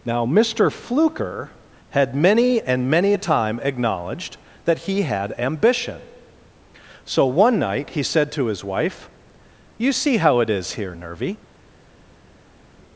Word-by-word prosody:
Now 120 0 -1
Mister 220 - +3
Fluker 310 +5 -2 0.4
had 135 -2 +1
many 225 - +4
and 125 0 -1
many 175 +7 +4
a 205 - +4
time 120 - 0
acknowledged 120 -10 -3 0.3
that 165 -1 +2
he 195 0 -2
had 100 - -3
ambition; 220 - +1 1.1
so - - +2
one 205 - +4
night 135 +3 -3
he 145 - -2
said 150 +1 +1
to 140 -5 -1
his 105 -4 -4
wife: 95 -1 -4 0.7
"You 255 +5 +2
see 265 -3 +2
how 155 -9 +4
it 115 - 0
is 95 -4 -2
here, 95 -5 -7
Nervy. 85 - -7
145 Hz, 135 wpm, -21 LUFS, -, 1.1 s, many